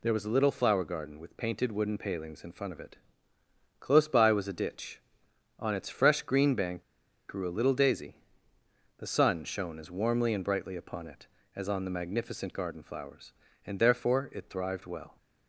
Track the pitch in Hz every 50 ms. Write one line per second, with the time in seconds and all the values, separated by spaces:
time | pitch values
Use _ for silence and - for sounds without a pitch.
0 | - 117 110 107 95 107 113 131 139 143 - - 127 113 104 95 90 - 90 80
1 | 76 76 76 76 82 - _ - - 113 110 - 127 117 107 104 107 101 107 101
2 | - 104 92 80 78 80 78 - - 87 - - 101 95 82 71 76 - - _
3 | _ _ _ _ _ _ _ _ _ _ _ _ _ _ _ _ - - 135 151
4 | 147 - - 120 113 110 107 104 95 98 92 85 104 87 - - - - - -
5 | _ _ _ _ _ _ _ _ _ _ _ - - 110 104 95 - - - -
6 | 139 147 143 - - - 127 135 143 143 127 101 92 90 90 87 _ _ _ _
7 | _ _ _ _ _ - - 98 92 90 87 104 120 135 131 123 139 135 113 82
8 | 73 71 - _ _ _ _ _ _ _ _ _ _ _ _ _ _ _ _ _
9 | - - - - 139 113 92 82 78 - - - 92 85 80 78 78 82 87 92
10 | 107 117 120 120 120 117 107 98 90 101 98 98 87 95 92 87 - - - 87
11 | 82 80 73 - - _ _ _ _ _ _ - 95 98 101 95 95 95 92 87
12 | 87 85 98 117 - - 101 - - 90 - - 92 85 76 78 76 - 82 76
13 | 73 69 71 - - - _ _ _ _ _ _ _ 104 98 95 113 120 120 -
14 | - 123 127 135 139 - - 104 - _ - 95 92 92 95 90 - 90 87 80
15 | 73 - - _ _ _ _ _ _